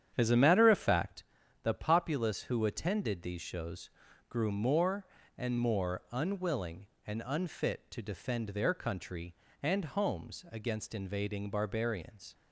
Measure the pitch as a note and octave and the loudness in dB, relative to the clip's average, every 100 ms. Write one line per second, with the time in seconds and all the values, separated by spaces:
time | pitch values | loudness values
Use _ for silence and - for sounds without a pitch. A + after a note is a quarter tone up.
0 | _ - A2+ A#2+ C#3+ F#3+ A3+ G3+ - F2 | _ 0 4 6 6 8 6 6 4 4
1 | - - - _ _ _ A2+ A2 - E3+ | 2 -10 -20 _ _ _ -4 -2 4 2
2 | - C#3+ A2+ G2+ - A#2+ G#2+ - F3 G#3+ | 4 0 0 -2 -2 0 0 0 -2 0
3 | C3 F2+ F2+ F2 - F2+ E2 F2 - _ | -2 -4 -4 -6 -6 -6 -4 -8 -12 _
4 | - - _ A#2+ A2 G2+ A#2 D3+ F3+ G3+ | -20 -20 _ -2 0 2 2 2 2 -2
5 | - - - - B2 A#2+ A#2+ G#2+ F2+ F2+ | -8 -20 -20 -6 -2 2 2 2 2 -2
6 | - B2 E3+ G3 F3+ B2+ E2+ F2 G2+ _ | -4 -4 -2 -2 -2 0 -2 -6 -14 _
7 | - G#2+ A#2+ D3 F3+ - C3 F#2+ _ - | -6 -6 -2 -2 -4 -2 -2 -2 _ -10
8 | G2+ F#2+ - A#2+ G#2+ G2 B2 F3+ A#2+ F#2+ | -8 -6 -4 -2 -2 0 0 0 -4 -4
9 | - F2 E2+ - _ _ C#3+ G3 D#3 G3 | -6 -8 -8 -14 _ _ -2 0 -2 -2
10 | G3 F2+ E2+ - E3+ A2+ A2+ G#2+ - G#2 | 0 -2 -8 -14 -10 -6 -2 -4 -4 -6
11 | F#2+ G2+ G#2 G2+ G2+ G#2 G#2 A2 A#2 G2+ | -4 -2 -2 -2 -2 -2 -2 0 -2 -4
12 | - G#2 - - _ | -8 -16 -20 -20 _